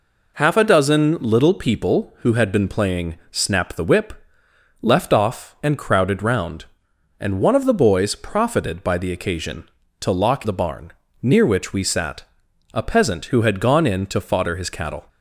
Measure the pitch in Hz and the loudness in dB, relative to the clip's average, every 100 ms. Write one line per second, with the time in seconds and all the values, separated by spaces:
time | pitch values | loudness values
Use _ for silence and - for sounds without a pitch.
0 | _ _ _ - 151 220 214 170 139 151 | _ _ _ -2 2 2 4 4 4 2
1 | 151 170 113 113 151 190 - 101 90 147 | 2 0 2 4 4 2 -2 0 0 0
2 | 226 _ 123 113 104 101 95 - 98 90 | -2 _ 0 2 0 0 -2 -2 -2 -2
3 | 85 80 _ - - 98 87 - 82 202 | -6 -10 _ -6 -2 -2 -2 -6 2 2
4 | - - _ _ _ _ _ _ 110 143 | 0 -20 _ _ _ _ _ _ 2 2
5 | - 123 104 - - _ 147 147 - 98 | 4 2 2 -2 -18 _ -4 -4 0 2
6 | 92 95 107 123 85 80 - _ _ _ | 2 0 -2 -2 -4 -10 -16 _ _ _
7 | _ _ 104 95 151 269 262 214 117 95 | _ _ -6 0 2 2 0 4 4 4
8 | 104 - - 208 233 - - 85 - 90 | 0 -4 -6 -2 -2 -2 -4 -6 -4 -2
9 | 92 87 - 82 78 - - _ _ _ | -4 -6 -4 -6 -6 -12 -16 _ _ _
10 | - 90 107 139 107 95 87 62 85 _ | -2 2 2 0 -4 -4 -6 -6 -16 _
11 | _ _ 113 202 190 92 - 101 92 - | _ _ 2 4 4 0 -2 -4 -2 -4
12 | 78 - - _ _ _ _ 117 - 233 | -6 -10 -20 _ _ _ _ -8 0 0
13 | 170 85 - 123 110 95 113 151 151 92 | 0 -2 0 2 2 0 2 2 2 -2
14 | 98 107 - 92 90 85 87 - 78 76 | -2 -6 -2 -2 -2 -4 -8 -8 -8 -10
15 | - _ | -14 _